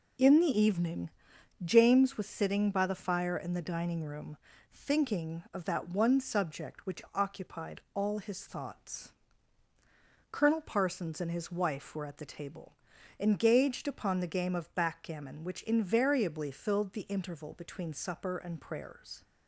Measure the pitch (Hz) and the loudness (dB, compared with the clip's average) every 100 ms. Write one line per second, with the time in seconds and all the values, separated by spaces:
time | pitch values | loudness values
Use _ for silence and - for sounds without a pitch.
0 | _ - 262 302 349 214 214 175 170 175 | _ 4 8 8 6 4 4 4 -2 -2
1 | 175 _ - - - _ 175 233 233 254 | -8 _ -20 -20 -20 _ 6 6 8 6
2 | 262 - 196 - 196 202 208 190 185 185 | 6 2 -8 -2 0 2 2 2 0 0
3 | - 175 180 175 175 175 175 170 175 170 | 0 2 2 -2 -2 -4 -2 -2 -2 -2
4 | 156 147 151 147 _ - _ - - 302 | -4 -8 -10 -14 _ -20 _ -18 -2 0
5 | 285 185 160 165 - 185 170 170 175 185 | 2 -2 -2 -8 -8 -8 -4 -4 -2 2
6 | 233 269 - 208 170 - 135 - - - | 4 2 2 -2 -2 -6 -10 -8 -8 -8
7 | - - 196 - 180 - 160 156 _ - | -6 -2 -2 -4 -10 -8 -10 -12 _ -4
8 | 202 208 202 185 - 160 127 - - - | -2 -4 -6 -12 -10 -8 -8 -10 -14 -14
9 | - _ _ _ _ _ _ _ _ _ | -14 _ _ _ _ _ _ _ _ _
10 | _ _ _ - 294 320 - 208 185 - | _ _ _ 2 4 4 -2 0 0 -2
11 | 165 151 165 170 160 175 175 143 - 156 | -8 -4 -4 -4 -6 -2 -2 -2 -8 -10
12 | 147 143 147 - 143 - - _ _ - | -10 -10 -14 -10 -10 -12 -18 _ _ -20
13 | - - 214 202 226 240 277 - 285 - | -20 -2 0 4 6 6 4 0 -6 -4
14 | 202 185 175 185 180 180 160 - 165 - | -2 -2 -2 -2 -2 -2 -4 -2 -2 -4
15 | - 156 139 147 165 180 - 226 185 226 | -12 -10 -10 -8 -8 -8 0 0 2 2
16 | 269 285 185 156 147 - - 202 202 214 | 2 2 0 -2 -6 -4 -2 -2 -2 -6
17 | - 196 185 160 151 - - - 170 151 | -4 -6 -4 -8 -10 -12 -12 -8 -6 -6
18 | - 170 185 180 175 165 - 151 135 - | -8 -6 -6 -6 -8 -10 -8 -10 -10 -16
19 | - - _ _ | -18 -18 _ _